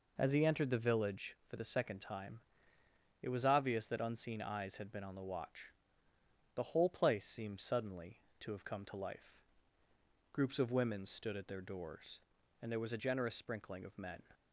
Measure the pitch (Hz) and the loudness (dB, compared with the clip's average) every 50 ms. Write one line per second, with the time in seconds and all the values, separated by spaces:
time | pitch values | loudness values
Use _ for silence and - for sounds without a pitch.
0 | _ _ _ - 123 135 139 147 151 160 151 - 151 127 123 113 113 120 117 110 | _ _ _ 2 4 4 6 6 6 6 4 4 2 2 2 2 4 4 4 6
1 | 107 101 98 98 - - - _ _ _ - 107 110 - - 131 120 - 101 95 | 4 2 0 -2 -8 -10 -10 _ _ _ -8 -4 -2 0 0 0 0 0 -6 -8
2 | - - 107 98 98 104 113 117 _ _ _ _ _ _ _ _ _ _ _ _ | -6 -6 -6 -6 -6 -8 -12 -14 _ _ _ _ _ _ _ _ _ _ _ _
3 | _ _ _ _ - 127 127 123 117 135 139 147 139 131 117 113 107 - 117 113 | _ _ _ _ -4 -2 0 4 6 6 6 6 6 4 2 2 2 0 -2 0
4 | 117 113 117 110 - 123 113 107 107 110 104 104 98 95 - - 104 98 - 104 | 0 -2 -2 -2 -4 -4 -4 -4 -4 -4 -2 -2 -4 -4 -6 -8 -8 -8 -8 -8
5 | 98 95 92 95 95 95 92 85 78 - _ - - - _ _ _ _ _ _ | -8 -6 -8 -8 -6 -4 -4 -4 -4 -8 _ -16 -16 -16 _ _ _ _ _ _
6 | _ _ _ _ _ _ _ _ _ _ _ - 123 - - 165 170 185 - - | _ _ _ _ _ _ _ _ _ _ _ -4 -4 2 4 4 4 4 4 4
7 | 185 151 117 101 - - - - 110 104 98 95 - - 127 120 110 104 95 87 | 6 6 6 4 0 -4 -4 -4 -4 -4 -4 -4 -2 0 0 0 0 -2 -6 -8
8 | 85 87 - _ _ _ _ _ - 120 107 95 - - 113 98 101 - - 98 | -10 -12 -14 _ _ _ _ _ -8 -6 -6 -6 -6 -6 -6 -6 -6 -8 -6 -4
9 | 95 92 95 - - - - - _ _ _ _ _ _ _ _ _ _ _ _ | -4 -4 -6 -8 -12 -20 -20 -20 _ _ _ _ _ _ _ _ _ _ _ _
10 | _ _ _ _ _ _ - - 139 127 - - 131 117 123 127 123 117 104 101 | _ _ _ _ _ _ 2 2 2 2 4 2 2 4 4 4 4 2 0 -2
11 | 95 - - - - 110 101 101 95 - 98 95 92 98 98 92 87 78 78 - | -4 -6 -8 -6 -4 -4 -4 -4 -6 -6 -8 -8 -6 -6 -6 -6 -6 -6 -8 -10
12 | - - - - _ _ _ _ _ _ _ _ - 117 117 113 113 110 117 110 | -14 -16 -18 -18 _ _ _ _ _ _ _ _ -4 -2 -2 -2 0 -2 -2 -2
13 | - 131 127 131 123 117 - - - - 117 107 - - 95 92 98 95 - - | 0 0 2 2 0 0 -2 -4 -4 -4 -6 -6 -4 -8 -8 -8 -8 -10 -8 -8
14 | 95 90 85 90 - _ - _ _ _ | -8 -8 -8 -10 -14 _ -20 _ _ _